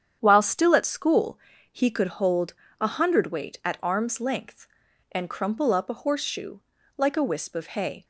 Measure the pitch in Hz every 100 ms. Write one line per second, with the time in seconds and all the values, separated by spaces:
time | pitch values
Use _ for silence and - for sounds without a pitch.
0 | _ _ 214 202 208 - 339 311 - -
1 | 311 285 - - _ _ _ - 247 226
2 | 185 - 190 175 175 _ _ _ 214 -
3 | 349 320 165 160 - - 175 - 175 190
4 | 233 - 247 233 - _ - _ _ _
5 | _ 185 180 - 190 220 285 185 190 240
6 | 285 285 - - - 196 _ _ _ -
7 | 277 285 269 147 - 165 156 - 170 -